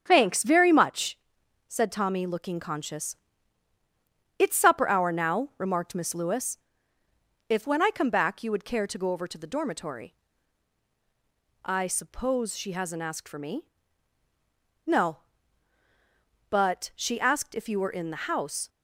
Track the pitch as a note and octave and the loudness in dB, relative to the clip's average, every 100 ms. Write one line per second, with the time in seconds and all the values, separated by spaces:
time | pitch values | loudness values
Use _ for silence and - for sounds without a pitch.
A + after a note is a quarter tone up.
0 | - F4 G3+ - A3 E4 F4+ D4+ D3+ - | 8 6 6 2 4 6 8 8 6 0
1 | - - _ _ _ _ _ - A3 G#3 | -6 -8 _ _ _ _ _ -2 -2 0
2 | F#3+ F#3+ F3+ F3 - E3+ F3 D3+ - D3+ | -2 0 -2 -6 -6 -8 -6 -8 -8 -8
3 | - - _ _ _ _ _ _ _ _ | -10 -12 _ _ _ _ _ _ _ _
4 | _ _ _ _ F#4+ - F4+ E4 B3+ G3 | _ _ _ _ 0 6 4 4 2 2
5 | F3 E3+ E3 F#3 C#4+ _ F#3+ F3+ F3 F3+ | 2 0 0 0 -4 _ -2 -2 -4 -6
6 | E3 E3+ E3+ A#3 - - _ _ _ _ | -6 -4 -2 -2 -4 -10 _ _ _ _
7 | _ _ _ _ _ A3 C#4 C#4+ G4+ G#4 | _ _ _ _ _ -2 0 2 2 2
8 | C#4 G3 E3 - A3+ G#3 - A#3 G3+ F3 | 0 2 0 -2 -6 -6 -4 -4 -4 -4
9 | F#3 F3 F3 E3 D#3 C#4 D4+ D#3+ E3 B2 | -4 -4 -8 -10 -8 -4 -4 -6 -8 -10
10 | A#2+ _ _ _ _ _ _ _ _ _ | -14 _ _ _ _ _ _ _ _ _
11 | _ _ _ _ _ _ - F#3+ F#3 - | _ _ _ _ _ _ -4 -2 -2 -4
12 | E3 - B3+ C4 A3+ - G3+ F3 F3+ E3 | -6 -6 -2 0 -2 -6 -6 -6 -4 -4
13 | E3 D#3+ - D3 D3 B3 - _ _ _ | -6 -8 -10 -10 -8 -8 -10 _ _ _
14 | _ _ _ _ _ _ _ _ - D4+ | _ _ _ _ _ _ _ _ 0 2
15 | F3 D#3+ _ _ _ _ _ _ _ _ | 2 -4 _ _ _ _ _ _ _ _
16 | _ _ _ _ _ G3+ F#3+ F3+ - - | _ _ _ _ _ 2 2 0 -8 -8
17 | - A#3 A#3+ C#4+ - - - G3+ F#3+ F3+ | -6 0 0 0 -4 -8 -4 -2 -2 -4
18 | E3 D#3 - D#4+ D3+ - - _ | -6 -6 -4 -4 -4 -8 -10 _